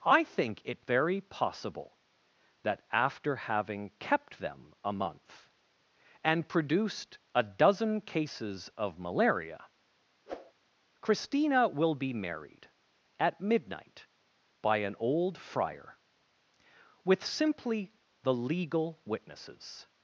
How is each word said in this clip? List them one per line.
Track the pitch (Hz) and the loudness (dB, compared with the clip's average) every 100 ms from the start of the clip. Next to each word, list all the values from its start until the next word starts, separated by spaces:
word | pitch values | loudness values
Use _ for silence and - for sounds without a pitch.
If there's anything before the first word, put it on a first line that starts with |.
I | 175 302 | 6 4
think | 311 - 127 104 | 4 -2 -2 -4
it | - 123 | -8 -8
very | - 127 160 196 | 2 2 2 -2
possible | - - 107 - 107 78 - _ _ _ _ _ _ _ | -6 -2 -2 -2 -8 -8 -14 _ _ _ _ _ _ _
that | 110 98 _ | -4 -4 _
after | 113 135 - 147 131 - | 2 2 0 -4 -4 0
having | 107 107 101 101 _ | -2 0 -6 -6 _
kept | - 285 - - | 0 0 0 -8
them | 85 69 64 - | -8 -8 -20 -8
a | 101 | -4
month | 98 95 73 _ - - _ _ _ _ _ - - | -2 -4 -4 _ -20 -20 _ _ _ _ _ -20 -4
and | 156 165 160 | 0 0 2
produced | 175 143 170 220 - - - _ | 0 2 0 0 -4 -14 -20 _
a | 123 | 0
dozen | 110 98 160 202 220 214 | 0 6 6 6 0 -2
cases | - 160 151 - 107 95 - | -2 -2 -2 -6 -8 -8 -12
of | - 104 82 | -4 -4 -4
malaria, | 87 110 226 104 80 78 - _ _ _ _ _ - - - _ _ _ _ _ | -4 2 2 2 -4 -14 -18 _ _ _ _ _ -14 -14 -14 _ _ _ _ _
Christina | - 202 - 285 302 262 233 | 0 0 0 0 2 4 2
will | 143 165 | 2 0
be | 143 135 | 0 -4
married | 117 92 80 78 - - _ _ _ _ - | -4 -4 -6 -10 -20 -20 _ _ _ _ -2
at | 165 - | -2 0
midnight | 196 226 107 82 - - - _ _ _ _ _ | 0 0 0 -12 -12 -20 -20 _ _ _ _ _
by | 107 107 | 0 2
an | 101 101 | 0 -2
old | 113 156 180 170 | 0 2 0 -4
friar, | - 131 82 73 69 - _ _ _ _ _ _ _ - - _ | -6 -2 -2 -4 -18 -20 _ _ _ _ _ _ _ -20 -20 _
with | 180 185 | 2 2
simply | - - 311 294 240 220 185 _ _ _ | 2 0 0 0 -4 -4 -6 _ _ _
the | 131 | 0
legal | 123 123 175 160 165 160 160 | 0 0 -2 0 -2 -2 -6
witnesses." | - 107 - 73 - - - - - _ | -6 -6 -6 -18 -18 -16 -18 -18 -20 _